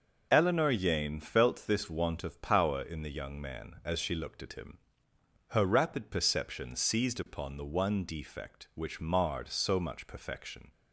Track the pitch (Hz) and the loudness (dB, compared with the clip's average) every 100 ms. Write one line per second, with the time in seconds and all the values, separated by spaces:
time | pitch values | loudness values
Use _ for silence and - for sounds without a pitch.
0 | _ _ _ 143 175 170 151 113 92 78 | _ _ _ 6 6 4 2 4 4 4
1 | 76 76 - 113 120 - - 101 - 80 | 0 -4 2 6 6 4 0 0 0 0
2 | 85 82 80 - - 104 82 69 64 80 | 0 0 -6 -8 2 4 4 0 -4 -6
3 | 76 71 69 71 69 60 53 - - 85 | -6 -6 -8 -8 -8 -10 -12 -10 -4 -4
4 | - 82 78 - 69 - - - _ _ | -2 -4 -4 -10 -14 -12 -14 -18 _ _
5 | _ _ _ _ _ 113 95 117 139 - | _ _ _ _ _ 0 4 4 2 -4
6 | 107 92 - - - - 65 62 - 113 | -6 -2 0 0 -4 -8 -8 -2 0 2
7 | 127 - - - 71 69 71 82 98 104 | 0 -2 -6 -6 -6 -6 -4 0 2 0
8 | 87 78 69 - 50 _ - - 80 - | -2 -6 -8 -10 -12 _ -16 -6 -6 -4
9 | 80 92 85 65 - - - 95 82 - | 0 2 2 -2 -6 -4 0 0 0 -6
10 | - - - - - - - _ _ | -12 -12 -10 -10 -10 -14 -18 _ _